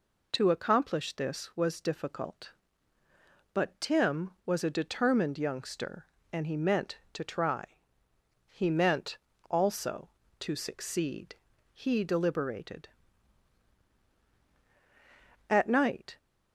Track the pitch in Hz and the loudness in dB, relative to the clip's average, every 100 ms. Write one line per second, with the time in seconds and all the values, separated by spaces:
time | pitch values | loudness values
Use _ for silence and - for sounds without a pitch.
0 | _ _ _ - 196 165 - 226 - 156 | _ _ _ 2 4 4 4 2 4 -4
1 | - - 131 147 - - 165 160 - 151 | -4 -6 -6 -6 -10 -2 -2 0 -4 -2
2 | 143 - 131 _ - _ _ _ _ _ | -6 -6 -10 _ -20 _ _ _ _ _
3 | _ _ _ _ _ 196 165 _ - 311 | _ _ _ _ _ -2 -2 _ 2 4
4 | 202 147 185 _ - 180 165 160 160 - | 4 2 -6 _ -2 0 0 -2 -4 0
5 | 247 247 156 143 147 131 - - - - | 4 4 2 0 -2 -2 -8 -8 -8 -8
6 | - _ _ 170 156 151 165 196 - - | -18 _ _ -4 -2 0 2 0 -2 -14
7 | _ - - - 165 120 - _ _ _ | _ -10 -8 -2 0 -2 -8 _ _ _
8 | _ _ _ _ _ - 180 160 180 151 | _ _ _ _ _ -2 0 4 4 2
9 | - - _ _ _ 170 196 - - - | -2 -14 _ _ _ 2 2 0 -6 -8
10 | - _ _ _ - 147 - - - - | -14 _ _ _ -6 -6 -6 -10 -6 -2
11 | 156 113 - - _ _ _ - 262 233 | -2 -6 -14 -20 _ _ _ -6 0 0
12 | 185 170 175 156 135 107 - - - _ | 2 2 2 0 -4 -6 -10 -16 -16 _
13 | _ _ _ _ _ _ _ _ _ _ | _ _ _ _ _ _ _ _ _ _
14 | _ _ _ _ _ _ _ _ _ _ | _ _ _ _ _ _ _ _ _ _
15 | - - - _ - 208 - 247 262 - | -20 -20 -20 _ 2 4 6 4 2 0
16 | - - _ _ _ | -12 -20 _ _ _